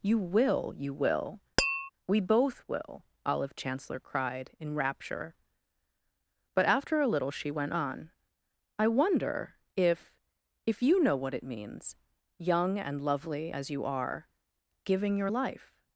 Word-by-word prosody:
"You 215 +3 +4
will, 215 +7 +2
you 140 0 -5
will, 155 +8 0 0.7
we 200 +3 +4
both 230 +7 +3
will!" - - -6 0.2
Olive 135 -1 0
Chancellor 130 0 -5
cried, 130 0 -4
in 150 -1 -6
rapture. 140 +3 -3 1.2
But - - +5
after 290 +3 +4
a 285 -4 +4
little 140 - +1
she 145 +1 -4
went 145 +2 -2
on: 155 0 -3 0.7
"I 215 - +5
wonder 285 - +2 0.2
if 175 -2 +2 0.5
if 225 0 0
you 335 +8 +6
know 275 - +5
what 135 0 -3
it - - -4
means, 115 -5 -7 0.4
young 180 +3 +2
and 140 -6 -4
lovely 150 +2 -2
as 140 -1 -5
you 140 -2 -3
are 135 -2 -3 0.6
giving 200 +1 +2
your 200 0 0
life!" 255 +4 -4
170 Hz, 140 wpm, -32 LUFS, 140-215 Hz, 1.2 s, you